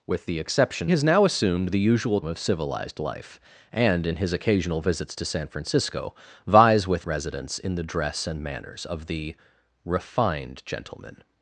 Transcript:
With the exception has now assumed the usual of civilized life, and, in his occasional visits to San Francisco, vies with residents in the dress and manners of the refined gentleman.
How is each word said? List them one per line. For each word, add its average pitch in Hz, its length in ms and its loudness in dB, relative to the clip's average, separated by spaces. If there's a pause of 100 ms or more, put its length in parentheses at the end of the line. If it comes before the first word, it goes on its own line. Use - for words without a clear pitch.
With 92 180 -4
the 85 140 -4
exception 85 520 0
has 151 120 4
now 170 220 4
assumed 92 460 2
the 98 100 2
usual 107 440 2
of 82 140 -6
civilized 71 600 -4
life, - 400 -8 (320)
and, 92 360 2
in 80 100 -2
his 87 160 -2
occasional 87 480 0
visits - 340 -2
to 85 100 -6
San 78 220 -6
Francisco, - 640 -4 (340)
vies 107 400 8
with 90 180 0
residents 73 540 -6
in 95 160 -4
the 87 80 -2
dress 78 420 -4
and 78 180 -6
manners 69 420 -10
of 80 200 -8
the 78 300 -6 (500)
refined 82 800 -2
gentleman. - 580 -12 (200)